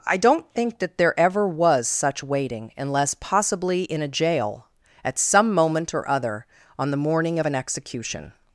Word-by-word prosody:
I - - +2
don't 255 - +3
think 235 -1 -3
that 185 -3 -5
there 170 -2 +3
ever 195 +4 +4
was 165 -8 +3
such 140 +2 0
waiting 130 -6 -5
unless 140 +1 0
possibly 185 -2 0
in 160 -3 -4
a 150 - -3
jail 145 -6 -1 0.4
at - - -4
some 205 +1 +5
moment 160 0 +1
or - - -3
other 120 -5 -2 0.3
on 135 - -2
the 140 - -2
morning 160 +3 0
of 155 - 0
an 145 -3 -1
execution. 125 -2 -6
160 Hz, 175 wpm, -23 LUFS, 140-185 Hz, 0.4 s, some